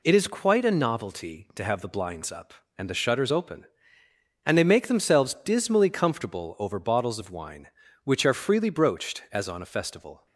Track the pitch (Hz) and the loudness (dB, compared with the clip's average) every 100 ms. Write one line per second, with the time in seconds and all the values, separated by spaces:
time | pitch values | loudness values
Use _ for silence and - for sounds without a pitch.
0 | 160 202 - - 196 226 240 180 123 117 | 6 4 2 -2 2 2 2 2 0 -2
1 | 101 - 85 80 - - 104 98 95 98 | -6 -10 -12 -14 -14 -8 -4 -4 -4 -6
2 | 90 85 80 85 - - _ - 95 92 | -6 -6 -12 -14 -18 -20 _ -12 -8 -4
3 | - 120 127 156 180 - - _ _ _ | -2 0 0 -2 -4 -18 -20 _ _ _
4 | _ _ _ _ - 165 170 220 - 233 | _ _ _ _ 2 4 6 4 4 -2
5 | - 151 131 - - 233 226 220 196 196 | 4 4 4 -4 -2 -2 2 4 2 2
6 | 175 151 107 92 82 - 101 101 85 120 | 0 0 -8 -8 -8 -6 -6 -4 0 0
7 | 120 110 95 87 78 73 71 _ _ _ | 0 -6 -10 -12 -12 -16 -20 _ _ _
8 | - 135 139 127 - 214 214 160 151 85 | 0 2 4 2 2 2 2 2 2 0
9 | - - - 104 95 87 87 110 95 - | -10 -12 -6 -6 -6 -8 -6 -6 -6 -12
10 | 78 76 _ | -18 -18 _